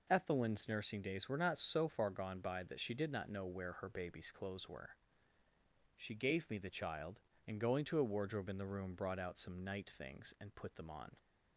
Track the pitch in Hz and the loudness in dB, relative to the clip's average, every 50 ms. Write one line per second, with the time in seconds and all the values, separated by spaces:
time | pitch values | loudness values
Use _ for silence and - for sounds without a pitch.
0 | _ - 180 185 - - 151 131 120 113 107 101 - - 110 107 101 - - 101 | _ 6 6 6 6 4 4 6 6 4 4 2 2 0 0 0 2 0 -2 -2
1 | 95 101 95 95 - - 131 147 175 175 151 - - - - 156 160 156 - - | -2 -2 -2 -2 -2 -2 0 2 4 2 4 2 0 2 4 4 4 4 4 2
2 | 110 101 95 95 95 92 92 92 90 95 90 92 90 80 - - - - 117 123 | 2 2 2 0 -2 -2 -2 -2 -2 0 0 0 -2 -4 -4 -4 -2 -2 0 0
3 | 156 160 139 113 - - 104 98 95 92 90 95 90 90 87 - - 95 - 95 | 0 0 2 -2 -2 0 -2 -2 -2 -2 -2 -2 -2 -2 -2 -4 -6 -4 -2 -2
4 | 90 87 - 80 80 - - - 101 95 92 92 - - 78 58 - - - _ | -4 -2 -4 -6 -8 -8 -6 -4 -4 -4 -2 -4 -6 -6 -8 -10 -10 -12 -16 _
5 | _ _ _ _ _ _ _ _ _ _ _ _ _ _ _ _ _ _ _ - | _ _ _ _ _ _ _ _ _ _ _ _ _ _ _ _ _ _ _ -12
6 | - - 117 107 127 135 156 170 156 - 110 101 95 92 - - 101 85 80 76 | -8 -8 -4 2 4 4 4 4 2 -2 -4 -4 -4 -6 -4 -2 -2 -2 -2 -2
7 | 73 85 104 - _ _ _ - _ - 107 104 117 117 127 147 151 - 170 156 | -4 -6 -8 -10 _ _ _ -14 _ -6 -2 2 4 4 4 4 2 2 2 2
8 | 139 110 101 104 101 98 110 104 95 92 98 95 98 98 98 98 95 95 90 87 | 4 4 2 0 0 0 0 -2 -2 -2 -2 -2 -2 -2 -2 -2 -2 -4 -2 0
9 | 98 92 95 92 92 90 - - - - 90 90 92 95 98 101 95 - - - | 0 0 0 0 -2 -4 -2 -4 -4 -4 -4 -4 -2 -2 -2 -2 -4 -6 -10 -8
10 | 71 65 67 - - - - _ - 101 _ - - 95 _ - 85 80 76 76 | -8 -8 -8 -8 -8 -10 -8 _ -12 -12 _ -8 -8 -8 _ -8 -8 -8 -8 -8
11 | 57 - - - _ _ _ _ _ _ _ | -8 -10 -12 -18 _ _ _ _ _ _ _